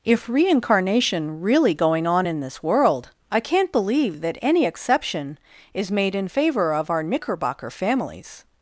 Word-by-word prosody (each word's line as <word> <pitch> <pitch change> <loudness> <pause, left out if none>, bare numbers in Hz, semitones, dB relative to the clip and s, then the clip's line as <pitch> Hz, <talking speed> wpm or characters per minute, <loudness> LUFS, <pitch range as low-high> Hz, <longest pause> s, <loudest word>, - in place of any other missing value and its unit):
If 230 +1 +2
reincarnation 225 - +2
really 250 - +3
going 160 +1 +1
on 180 +1 +2
in 165 -3 -3
this 135 +2 -10
world, 160 - +2 0.2
I 220 - +2
can't 365 +9 0
believe 220 - 0
that 165 0 -4
any 320 +7 +3
exception 155 - -2 0.3
is 195 +1 -4
made 200 -1 0
in 195 -1 -3
favor 235 - 0
of 155 +1 -3
our 165 -1 0
Knickerbocker 180 - -4
families." 235 +7 -4
195 Hz, 155 wpm, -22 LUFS, 165-255 Hz, 0.3 s, really